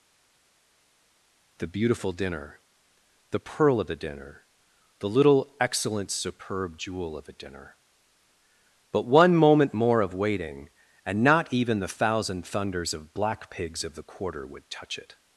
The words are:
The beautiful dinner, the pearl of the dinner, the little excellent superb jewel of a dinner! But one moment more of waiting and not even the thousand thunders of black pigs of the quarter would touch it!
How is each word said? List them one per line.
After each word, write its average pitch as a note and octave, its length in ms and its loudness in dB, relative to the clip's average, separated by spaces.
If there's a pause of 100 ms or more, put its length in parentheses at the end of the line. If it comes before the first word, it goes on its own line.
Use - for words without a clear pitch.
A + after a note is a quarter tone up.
(1600)
The F2 60 -2
beautiful G2+ 460 -2
dinner, F2 480 -6 (720)
the C3 80 -4
pearl C#3 400 2
of E2 80 -4
the E2 80 -6
dinner, C#2+ 500 -14 (540)
the G2+ 100 -4
little C3+ 500 4
excellent G#2+ 520 -2
superb F#2 680 -8
jewel F2 400 -8
of C#2+ 140 -14
a - 20 -20
dinner! C2+ 460 -20 (1120)
But G2+ 120 0
one E3 320 6
moment D3+ 360 6
more A#2 300 2
of F#2 140 -2
waiting F2 560 -4 (340)
and G2+ 180 0
not D#3 300 4
even A#2+ 260 0
the F#2+ 80 -4
thousand G#2+ 600 -2
thunders F#2 480 -4
of D#2 180 -16
black G#2 380 -6
pigs E2 320 -8
of D2+ 100 -10
the D#2 80 -14
quarter D2+ 460 -10
would C#2 240 -18
touch - 260 -12
it! - 200 -20 (200)